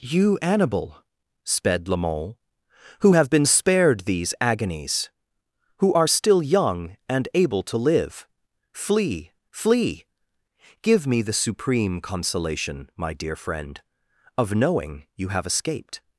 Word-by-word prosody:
"You 190 Hz, +9 st, +2 dB
Annibal," 180 Hz, -, -1 dB, 0.4 s
sped 90 Hz, 0 st, 0 dB
La 95 Hz, -, 0 dB
Mole, 80 Hz, +3 st, -5 dB, 0.7 s
"who 200 Hz, -2 st, +8 dB
have 160 Hz, -6 st, +5 dB
been 150 Hz, -2 st, +4 dB
spared 175 Hz, -, +5 dB
these 90 Hz, -2 st, -2 dB
agonies, 105 Hz, -, -1 dB, 0.7 s
who 195 Hz, -1 st, +3 dB
are 165 Hz, -1 st, +4 dB
still 185 Hz, +3 st, +4 dB
young 105 Hz, -, 0 dB
and 130 Hz, 0 st, -2 dB
able 170 Hz, -, +1 dB
to 115 Hz, -, -4 dB
live, 150 Hz, +8 st, 0 dB, 0.5 s
flee, 200 Hz, -, -2 dB, 0.2 s
flee; 230 Hz, +1 st, 0 dB, 0.8 s
give 220 Hz, -9 st, +3 dB
me 120 Hz, -3 st, +1 dB
the 110 Hz, -, -5 dB
supreme 110 Hz, -4 st, -1 dB
consolation, 80 Hz, -6 st, -4 dB
my -, -, -6 dB
dear 80 Hz, 0 st, -8 dB
friend, 75 Hz, -5 st, -9 dB, 0.6 s
of 115 Hz, -5 st, 0 dB
knowing 105 Hz, -, -1 dB
you 95 Hz, -1 st, -7 dB
have 95 Hz, -2 st, -4 dB
escaped." -, -, -3 dB
115 Hz, 125 wpm, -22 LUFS, -, 0.8 s, who